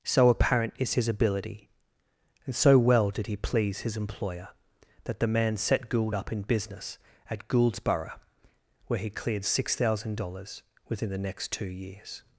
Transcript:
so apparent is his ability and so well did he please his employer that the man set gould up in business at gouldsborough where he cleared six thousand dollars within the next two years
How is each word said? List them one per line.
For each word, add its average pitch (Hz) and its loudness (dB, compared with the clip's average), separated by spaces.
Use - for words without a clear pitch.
so 127 6
apparent 117 2
is 127 -2
his 113 0
ability 101 0
and 127 -6
so 139 8
well 117 6
did 104 -4
he 107 -4
please 104 -2
his 110 -6
employer 95 -6
that - -6
the 113 2
man 110 0
set - 0
gould 110 0
up 98 -6
in 107 -4
business 101 -4
at 107 -8
gouldsborough 107 0
where 117 -2
he 104 -6
cleared 104 -4
six - -2
thousand 110 0
dollars 92 -8
within 110 -2
the 98 -2
next 98 -6
two 95 -6
years 95 -12